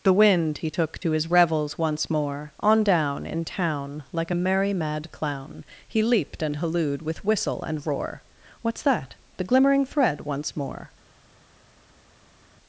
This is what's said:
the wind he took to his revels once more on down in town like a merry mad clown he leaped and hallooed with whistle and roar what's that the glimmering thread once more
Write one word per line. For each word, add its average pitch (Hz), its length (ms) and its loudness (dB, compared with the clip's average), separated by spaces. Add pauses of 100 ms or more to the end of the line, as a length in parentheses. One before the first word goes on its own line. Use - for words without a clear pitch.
the 190 100 6
wind 180 440 4
he 156 140 -4
took - 320 -2
to 160 140 -2
his 156 180 -2
revels 160 480 2
once 156 320 -2
more 147 500 -2
on 220 240 4
down 151 420 2
in 165 200 -4
town 147 680 -4
like 170 180 -4
a 175 60 0
merry 190 400 0
mad 151 380 -4
clown 147 520 -6 (220)
he 220 160 0
leaped 220 400 0
and 147 140 -2
hallooed 160 460 -2
with 156 220 -6
whistle 196 380 0
and 151 240 -4
roar - 380 -4 (380)
what's 226 200 -4
that 185 320 0 (220)
the 185 80 -4
glimmering 269 420 4
thread 160 360 0
once 147 340 -6
more 139 340 -6 (1800)